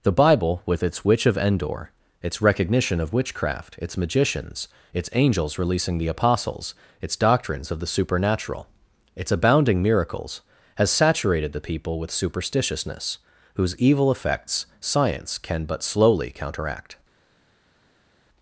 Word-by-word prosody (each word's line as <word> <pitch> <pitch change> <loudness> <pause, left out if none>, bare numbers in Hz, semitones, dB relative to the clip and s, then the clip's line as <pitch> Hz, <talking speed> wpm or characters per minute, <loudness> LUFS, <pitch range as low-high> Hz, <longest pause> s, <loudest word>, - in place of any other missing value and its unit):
The 100 - +3
Bible 95 - +4
with 85 -2 -1
its 90 +1 -3
Witch 110 +5 +4
of 115 -5 +3
Endor, 100 -2 -2 0.3
its 85 +2 -4
recognition 105 0 +2
of 80 +2 -5
witchcraft, 130 +2 -3
its - - -8
magicians, 90 - -1 0.3
its 90 0 -4
angels 95 - +1
releasing 90 -1 -1
the 80 0 -3
Apostles, 110 +8 0 0.3
its - - -1
doctrines - - +1
of 85 -1 -6
the 85 - -6
supernatural, 95 +4 -1 0.5
its - - -2
abounding 110 - +4
miracles, 105 -5 -1 0.4
has 105 0 +3
saturated 95 - +3
the 75 - -7
people 80 0 -6
with 80 - -8
superstitiousness, - - -2 0.4
whose 90 -1 -1
evil 135 +2 +4
effects 130 - -1
Science - - 0
can 80 -1 -5
but - - -5
slowly 105 - +4
counteract. - - -8
95 Hz, 130 wpm, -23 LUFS, 85-115 Hz, 0.5 s, Bible